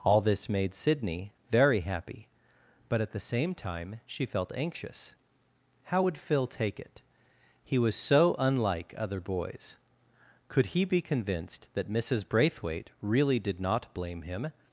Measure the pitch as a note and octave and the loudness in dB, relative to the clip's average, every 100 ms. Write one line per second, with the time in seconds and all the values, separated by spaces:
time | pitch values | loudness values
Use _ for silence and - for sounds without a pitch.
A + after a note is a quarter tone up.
0 | G2 G#2+ G#2 G2+ - G2 F#2+ - D3+ D3+ | 6 4 4 0 0 -2 -2 0 0 0
1 | G#2+ E2+ G2+ _ _ A#2 C#3+ A2 E2+ F2 | -2 -6 -8 _ _ 4 4 4 -2 -6
2 | - - - _ _ _ _ _ _ A#2 | -6 -16 -18 _ _ _ _ _ _ -2
3 | G#2+ G2+ - A#2+ E3 F3+ F#2+ E2+ F2 A2 | -2 -6 -4 -2 -2 -4 -6 -6 -8 -12
4 | - - C3 G2+ F#2 - D#3+ - - - | -14 -6 -4 -2 -4 -4 -6 -6 -12 -12
5 | - _ _ _ _ _ _ _ - F3+ | -16 _ _ _ _ _ _ _ -2 0
6 | F#3+ D3 - D3 B2+ - G#2+ - - - | 0 -2 0 0 0 0 -2 -2 -16 -18
7 | _ _ _ _ _ _ _ C3 A#2 - | _ _ _ _ _ _ _ 2 2 0
8 | - C#3+ E3+ - C3 C3+ G#2 F2 - - | 4 6 6 4 2 2 2 -2 -6 -8
9 | G#2 F#2+ F2+ F#2 E2+ - - - _ _ | -4 -4 -2 -2 -2 -8 -16 -18 _ _
10 | _ _ - _ _ C#3+ A2+ F3 F#3 F3+ | _ _ -20 _ _ 0 2 0 2 0
11 | - C3+ G2+ F2 F2+ - - - F#2+ A2 | 2 -2 0 -2 -4 -12 -6 -6 -2 -2
12 | - A#2 G2 A2 D#3 - E2 E2 - _ | 0 -2 2 2 2 0 -6 -6 -8 _
13 | G#2 A#2+ C#3 B2 G2+ F2+ F#2 A2+ - F#2 | 0 2 4 2 0 -2 0 0 -2 -8
14 | F2 F2 D#2 F#2 D3+ - _ | -6 -8 -8 -6 -8 -10 _